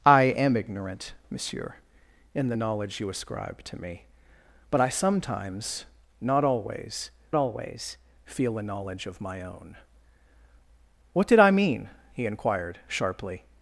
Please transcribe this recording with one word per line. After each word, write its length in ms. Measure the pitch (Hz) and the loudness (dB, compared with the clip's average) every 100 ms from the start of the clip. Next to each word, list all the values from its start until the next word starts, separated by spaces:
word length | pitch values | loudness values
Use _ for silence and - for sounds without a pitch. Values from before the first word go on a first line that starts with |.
I 180 | 147 139 | 8 8
am 340 | 131 120 139 117 | 6 4 2 2
ignorant, 560 | 98 98 95 92 - - _ | -2 -6 -8 -10 -14 -16 _
Monsieur, 460 | - - - 50 - _ - - _ _ | -10 -8 -8 -10 -12 _ -20 -20 _ _
in 160 | - 127 | -4 -2
the 80 | |
knowledge 460 | 117 110 107 101 - | 0 -2 -2 -4 -4
you 80 | 101 | -6
ascribe 560 | 92 - - - - | -6 -8 -8 -8 -10
to 160 | - - | -12 -10
me, 240 | 87 - - - - - - - - | -10 -12 -16 -20 -20 -20 -20 -20 -2
but 100 | 143 | 2
I 80 | 127 | 2
sometimes, 1000 | - 190 202 - 101 98 95 - - - - _ _ | 2 2 2 -2 -6 -6 -8 -8 -10 -12 -20 _ _
not 240 | 117 139 | 0 2
always 680 | 143 123 104 - - - - _ _ 156 | 2 0 -4 -10 -10 -12 -12 _ _ 0
always, 600 | 131 107 - - - - _ - | 0 -4 -10 -12 -14 -14 _ -20
feel 340 | - - 123 110 | -12 -2 0 0
a 40 | |
knowledge 440 | 104 98 98 92 101 | -6 -6 -6 -8 -10
of 140 | 87 | -10
my 220 | 98 92 | -10 -8
own." 340 | 90 92 82 - - - _ _ _ - - - _ - _ _ _ | -10 -14 -18 -20 -20 -20 _ _ _ -20 -20 -20 _ -20 _ _ _
"What 160 | 175 202 | 0 6
did 100 | 226 | 10
I 120 | 196 | 10
mean?" 380 | 190 202 107 104 - - | 8 4 0 -6 -18 -14
he 140 | - 117 | -6 -4
inquired, 520 | 104 117 98 85 87 - | -2 0 0 -4 -12 -10
sharply. 560 | - 95 92 98 90 - _ | -2 -2 -2 -8 -10 -14 _